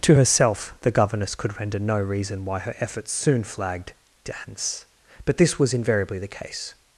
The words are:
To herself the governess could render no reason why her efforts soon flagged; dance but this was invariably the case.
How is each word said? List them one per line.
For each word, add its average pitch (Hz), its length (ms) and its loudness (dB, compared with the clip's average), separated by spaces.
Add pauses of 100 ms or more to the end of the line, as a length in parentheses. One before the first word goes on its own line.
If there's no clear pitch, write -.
To 160 140 8
herself 127 680 4
the 123 100 2
governess 104 440 0
could - 240 -8
render 104 200 -4
no 107 200 0
reason 98 460 -4
why 95 140 -4
her 117 200 -8
efforts - 320 -6
soon 127 320 2
flagged; 92 500 -6 (300)
dance - 600 -10 (400)
but 139 120 0
this 170 220 4
was 127 140 4
invariably 107 460 0
the 98 80 -8
case. - 480 -12 (220)